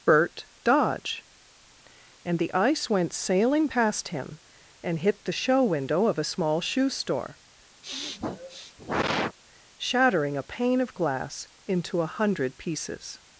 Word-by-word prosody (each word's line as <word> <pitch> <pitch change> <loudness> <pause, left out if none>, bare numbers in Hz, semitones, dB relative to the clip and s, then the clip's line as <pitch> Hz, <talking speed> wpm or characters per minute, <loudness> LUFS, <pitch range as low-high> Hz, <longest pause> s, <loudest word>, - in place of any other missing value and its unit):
Bert - - +5 0.2
dodge, - - +2 1.0
and 175 -1 -1
the 170 - -1
ice 260 +10 +3
went 185 -6 +1
sailing 255 +11 +3
past 230 -7 +1
him 155 -1 -8 0.4
and 165 -2 -2
hit 205 +5 0
the 180 - -2
show 260 +9 +3
window 160 - +2
of 195 -7 +1
a 155 - 0
small 155 0 0
shoe 265 +9 +1
store, - - -3 2.4
shattering 175 - +3
a 135 - -4
pane 250 - 0
of 255 - -2
glass 145 -5 -3 0.2
into 180 -2 0
a - - -1
hundred 165 - -1
pieces. 160 -4 -6
185 Hz, 125 wpm, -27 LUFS, 160-245 Hz, 2.4 s, Bert